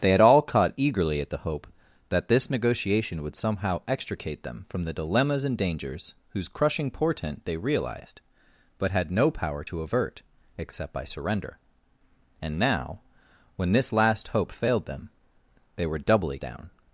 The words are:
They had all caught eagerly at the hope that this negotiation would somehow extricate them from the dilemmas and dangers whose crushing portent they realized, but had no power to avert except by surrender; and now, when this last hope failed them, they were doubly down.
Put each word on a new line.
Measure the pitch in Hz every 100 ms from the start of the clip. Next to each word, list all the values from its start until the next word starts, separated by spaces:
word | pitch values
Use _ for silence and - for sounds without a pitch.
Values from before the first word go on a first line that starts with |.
They | 98
had | 95
all | 110 143
caught | 147 113 90 -
eagerly | 143 104 80 73
at | 71
the | 76
hope | 90 76 - - _ _ _
that | 90 -
this | 123 -
negotiation | 127 120 120 98 107 110 82
would | 73
somehow | - 110 98 98 87 -
extricate | 135 - 98 - 73
them | 69 58 -
from | 90
the | 82
dilemmas | 78 80 107 143 143
and | 139 120
dangers | 92 78 69 78 - - _
whose | 101 87
crushing | - 151 - 139
portent | - 160 - - -
they | - 82
realized, | 113 139 64 - - - _ _ _ _ _ _
but | 95
had | 92 80
no | 92 151
power | - 78 73
to | 76 85
avert | 80 123 87 - _ _ _ -
except | - - 73
by | 71
surrender; | - - 76 104 - - _ _ _ _ _ _ _ _
and | 78 76
now, | 127 90 - - _ _ _ _ _ -
when | 90
this | 113 135
last | 107 110 110 -
hope | 110 87
failed | - 120 117 -
them, | 67 - _ _ _ _ _ _ -
they | 85
were | 78
doubly | 73 110 80 69
down. | 64 58 87 _ _